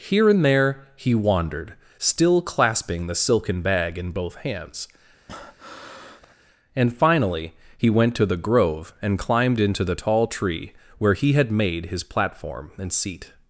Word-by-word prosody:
Here 215 +2 +4
and 200 -5 +5
there 135 0 +2
he 130 -2 -1
wandered, 95 -9 -1 0.2
still 175 +1 +4
clasping 110 - 0
the 85 -1 -5
silken 90 +1 +1
bag 90 -2 -1
in 90 -1 -7
both 90 -3 -7
hands, - - -8 1.9
and 120 -2 +2
finally 105 - +1 0.2
he 115 - +3
went 115 +2 +3
to 105 - +3
the 90 - -2
grove 85 -4 0
and 100 -3 -1
climbed 120 +3 +1
into 100 -2 +1
the 90 -1 -2
tall 110 +5 +1
tree 90 -7 -5 0.3
where 105 -1 +4
he 140 +9 +1
had 145 -3 +3
made 95 -6 -1
his 90 0 -6
platform - - -5
and 95 -2 -9
seat. 95 -2 -4
105 Hz, 150 wpm, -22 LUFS, 90-125 Hz, 1.9 s, and